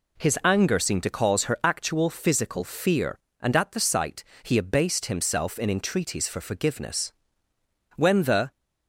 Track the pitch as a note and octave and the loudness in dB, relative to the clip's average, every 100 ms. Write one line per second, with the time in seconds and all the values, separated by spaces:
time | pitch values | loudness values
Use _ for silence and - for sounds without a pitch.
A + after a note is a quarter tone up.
0 | _ _ D#3 - F3 G3 F#3+ F#2+ - G2 | _ _ 0 2 2 4 4 4 2 0
1 | G2+ - A2 G2 - A#2+ E3+ - - D#3+ | -2 0 2 2 0 0 0 -2 -4 0
2 | E3 - F3 C#3+ A2+ F2+ F2+ - - D#3 | 0 0 0 0 -2 -6 -8 -2 0 2
3 | D2+ - _ _ A#2+ D3+ G3 A3+ - G#2 | 0 -6 _ _ 0 0 0 -4 -2 0
4 | D#2 - - - - A#2 F#2 C#3 F3 - | -4 -8 -20 -20 0 0 2 0 0 -2
5 | - F2+ - D#2+ E2+ - A2 F#2+ - F#3 | -4 -4 -2 -2 -4 -2 -2 -2 -2 -4
6 | E3+ D#2+ - F#2 - G2 D3+ - C2 - | -6 -6 -6 -6 -8 -2 -2 -2 -8 -6
7 | - _ _ _ _ _ _ _ _ - | -8 _ _ _ _ _ _ _ _ 0
8 | E3 G3+ C3+ G2+ C3 _ _ _ | 4 4 4 2 0 _ _ _